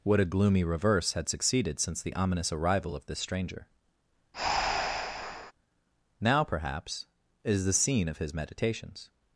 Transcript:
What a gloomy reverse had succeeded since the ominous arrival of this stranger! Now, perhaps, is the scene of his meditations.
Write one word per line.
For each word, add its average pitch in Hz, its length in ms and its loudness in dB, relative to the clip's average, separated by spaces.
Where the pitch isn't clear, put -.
What 101 160 4
a 101 60 6
gloomy 95 380 4
reverse 85 500 2
had 82 160 -2
succeeded 90 500 0
since - 220 -4
the - 140 -6
ominous 90 360 0
arrival 85 440 0
of 71 100 -10
this 78 140 -6
stranger! - 480 -6
Now, 135 240 4
perhaps, 76 640 -6
is 101 200 2
the 95 80 2
scene 101 360 2
of 76 100 -6
his 76 160 -4
meditations. - 760 -6